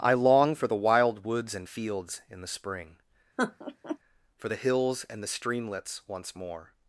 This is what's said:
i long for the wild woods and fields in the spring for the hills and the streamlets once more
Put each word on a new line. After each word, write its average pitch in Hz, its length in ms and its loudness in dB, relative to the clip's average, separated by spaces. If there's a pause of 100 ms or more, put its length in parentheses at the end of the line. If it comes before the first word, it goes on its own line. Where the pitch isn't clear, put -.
i 123 120 6
long 135 400 6
for 135 120 -2
the 110 80 0
wild 110 500 4
woods 117 280 -4
and 92 160 -10
fields 101 540 -8 (100)
in 92 100 -16
the 90 60 -12
spring 90 520 -10 (1400)
for - 140 -10
the 107 80 -4
hills 127 560 0
and 113 100 -12
the 104 60 -10
streamlets 113 800 -6
once 92 280 -12
more 85 400 -12 (140)